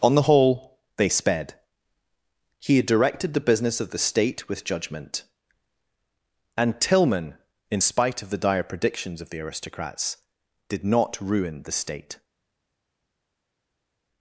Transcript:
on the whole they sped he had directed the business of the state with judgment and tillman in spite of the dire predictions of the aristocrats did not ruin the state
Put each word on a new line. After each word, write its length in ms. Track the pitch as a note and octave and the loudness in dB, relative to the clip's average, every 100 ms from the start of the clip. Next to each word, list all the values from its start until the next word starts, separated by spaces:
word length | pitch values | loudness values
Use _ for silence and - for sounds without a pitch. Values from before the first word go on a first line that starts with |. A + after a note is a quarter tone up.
on 140 | A#2+ | 6
the 80 | C#3+ | 4
whole 560 | C#3 D3 C3 B2+ - _ _ - | 6 6 6 2 -6 _ _ -2
they 120 | G2 | 0
sped 460 | - - E2 D2+ - _ _ _ _ _ _ _ _ _ _ | 2 0 -2 -6 -14 _ _ _ _ _ _ _ _ _ _
he 160 | - C3+ | 2 2
had 80 | |
directed 480 | A#2 A2 C3+ - F3+ | 4 4 4 0 -4
the 60 | D3 | -2
business 420 | - A2+ A#2+ A#2 | 2 2 2 -4
of 80 | G2+ | -6
the 80 | E2+ | -4
state 500 | - A2+ A2+ - - | -2 0 0 -2 -10
with 160 | G2 | -8
judgment 600 | - F2 - D#2 C#2+ - - _ _ _ _ _ _ _ _ _ _ _ _ | -4 -6 -6 -12 -10 -12 -14 _ _ _ _ _ _ _ _ _ _ _ _
and 240 | - A#2+ - | -2 -2 0
tillman 540 | - F#3+ E3 F#2+ D#2 C#2+ _ _ _ | 2 4 4 0 -4 -14 _ _ _
in 100 | G2+ | -2
spite 420 | - - B2 B2 | 0 2 0 -2
of 100 | G2 | -6
the 80 | F#2+ | -2
dire 260 | G2 F#2+ | 0 0
predictions 580 | F2 F2+ A2+ - F#2+ E2 | -4 -2 -2 -2 -10 -10
of 80 | E2 | -10
the 80 | D#2+ | -10
aristocrats 760 | D#2 - - - D#2 - - - _ _ _ _ _ | -10 -10 -12 -10 -10 -6 -8 -8 _ _ _ _ _
did 160 | G2 | -4
not 360 | G2+ A#2 A2+ - | 2 2 2 -4
ruin 420 | F#2+ G#2 F2+ D2 | -2 -2 -2 -8
the 100 | D2 | -10
state 460 | - - D2 _ - _ _ _ _ _ _ _ _ _ _ _ _ _ _ _ _ _ _ _ _ | -8 -8 -10 _ -20 _ _ _ _ _ _ _ _ _ _ _ _ _ _ _ _ _ _ _ _